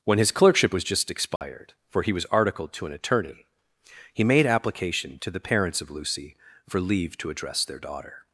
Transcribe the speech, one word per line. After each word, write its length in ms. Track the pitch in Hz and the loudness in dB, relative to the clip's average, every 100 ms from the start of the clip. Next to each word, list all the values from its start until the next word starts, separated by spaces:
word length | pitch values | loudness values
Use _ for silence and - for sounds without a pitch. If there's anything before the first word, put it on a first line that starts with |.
When 140 | - 104 | 4 4
his 140 | 110 | 4
clerkship 420 | - 190 - - | 6 6 8 2
was 140 | 92 | 0
just 260 | - 98 - | -2 -4 -4
expired, 600 | - - - 71 62 - _ _ | -6 -6 -6 -8 -14 -20 _ _
(for 140 | 98 | -2
he 100 | 90 | 0
was 100 | 90 80 | -2 2
articled 440 | 107 104 - 80 | 2 2 0 -10
to 140 | - | -8
an 80 | 80 | -10
attorney,) 540 | 71 - 120 76 - _ _ _ _ - - - | -8 0 0 0 -12 _ _ _ _ -20 -20 -12
he 100 | - | 0
made 220 | 110 139 | 4 6
application 760 | 139 117 113 - 90 - 69 65 | 6 2 0 -4 -4 -4 -8 -10
to 120 | - | -10
the 100 | 90 | -8
parents 400 | - 110 90 - | 0 2 2 -2
of 100 | 73 | -8
Lucy 460 | 76 76 - 69 _ - - - | -8 -6 -8 -10 _ -20 -20 -4
for 100 | 98 | -2
leave 380 | 92 101 85 - | 0 0 -2 -6
to 120 | 80 | -8
address 360 | 73 67 - | -8 -6 -6
their 140 | - 69 | -6 -8
daughter. 400 | 73 71 - - _ | -10 -10 -12 -20 _